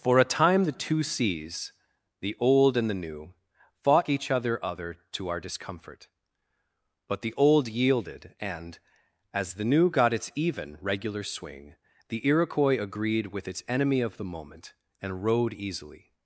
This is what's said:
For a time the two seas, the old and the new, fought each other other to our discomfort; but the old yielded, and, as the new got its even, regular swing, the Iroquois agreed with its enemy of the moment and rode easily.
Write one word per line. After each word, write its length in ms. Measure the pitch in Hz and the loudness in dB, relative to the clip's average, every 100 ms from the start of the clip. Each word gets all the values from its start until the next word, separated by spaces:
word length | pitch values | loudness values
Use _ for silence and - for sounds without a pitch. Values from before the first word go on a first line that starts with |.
For 160 | 123 127 | 6 6
a 80 | |
time 380 | 127 - 160 190 | 6 4 4 4
the 80 | 180 | 2
two 320 | - - 156 | -2 -2 -2
seas, 680 | 156 - 113 82 78 - - _ _ _ _ _ | -2 0 0 -2 -8 -12 -14 _ _ _ _ _
the 140 | 98 - | -8 0
old 360 | 123 135 135 | 4 6 6
and 140 | 123 113 | 4 -2
the 120 | 95 | -2
new, 340 | 82 76 82 _ _ _ _ _ | -6 -8 -12 _ _ _ _ _
fought 260 | 139 151 165 | 4 4 4
each 220 | 139 - | -2 0
other 260 | 131 117 117 | -2 0 -2
other 320 | 92 87 85 82 _ | -4 -6 -8 -10 _
to 180 | - 92 | -8 -4
our 100 | 87 | -4
discomfort; 720 | 87 - - 87 - 71 - _ _ _ _ _ _ _ _ _ _ | -6 -10 -10 -12 -14 -20 -20 _ _ _ _ _ _ _ _ _ _
but 140 | 101 | -6
the 140 | 113 | -4
old 320 | 120 147 151 123 | 2 4 6 2
yielded, 680 | 110 127 131 85 - - _ | 0 2 2 -2 -14 -18 _
and, 400 | 101 85 85 - _ _ _ _ _ | -8 -8 -10 -14 _ _ _ _ _
as 220 | 101 95 | -6 -6
the 120 | 92 | -4
new 260 | 110 147 175 | 2 4 4
got 200 | 139 120 | 4 2
its 200 | 113 - | 2 -6
even, 460 | - 170 139 73 78 | -4 -2 -4 -10 -8
regular 400 | 95 101 110 104 | -4 -4 -4 -6
swing, 540 | 98 - 82 69 73 - _ _ _ | -8 -10 -12 -14 -18 -20 _ _ _
the 160 | 113 | -2
Iroquois 560 | 135 156 170 - 139 127 | 2 2 2 2 2 2
agreed 460 | 101 101 110 110 101 | -2 -4 0 0 -2
with 200 | 98 95 | -6 -8
its 140 | 92 - | -10 -4
enemy 340 | 127 139 131 | 0 2 2
of 160 | 117 - | 0 -4
the 80 | |
moment 480 | 98 82 73 76 - _ _ _ | -8 -8 -12 -18 -20 _ _ _
and 200 | 98 92 | -8 -2
rode 300 | 104 117 117 | 0 2 0
easily. 600 | 104 101 90 73 71 _ _ | -2 -8 -8 -12 -20 _ _